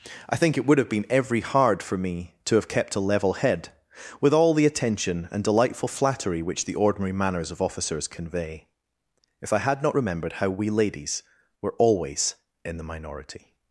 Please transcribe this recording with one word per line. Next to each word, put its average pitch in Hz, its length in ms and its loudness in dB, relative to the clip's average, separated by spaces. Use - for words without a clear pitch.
I - 60 0
think 156 220 2
it 120 80 -2
would 143 120 6
have 127 120 2
been 104 200 0
every 120 320 2
hard 117 420 2
for - 140 -4
me 87 360 -4
to - 100 2
have 104 120 4
kept - 280 -2
a 107 40 0
level 98 340 2
head 98 360 0
with 143 140 4
all 165 200 6
the 151 120 4
attention 98 640 0
and 104 120 -2
delightful 113 460 2
flattery 104 540 -2
which 87 240 -4
the 92 100 -6
ordinary 101 360 2
manners 92 400 -2
of 80 80 -12
officers 87 480 -4
convey, 80 600 -8
if - 100 -4
I 107 60 2
had 135 240 -2
not 151 140 0
remembered 87 400 -2
how 98 160 0
we 98 200 -2
ladies 101 540 -2
were - 180 -6
always 87 560 0
in 82 120 -8
the 80 60 -10
minority. 78 760 -14